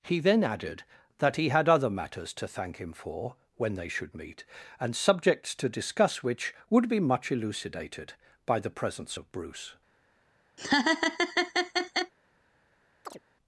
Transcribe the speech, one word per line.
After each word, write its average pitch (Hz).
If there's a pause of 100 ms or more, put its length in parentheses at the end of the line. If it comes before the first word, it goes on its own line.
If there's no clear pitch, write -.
He 175
then 196
added 104 (360)
that 143
he 156
had 151
other 139
matters 90
to -
thank 90
him 85
for 82 (220)
when 110
they 87
should -
meet, 78 (360)
and 120
subjects -
to 135
discuss -
which - (140)
would 233
be 220
much 127
elucidated 101 (340)
by 113
the 95
presence -
of -
Bruce. - (3750)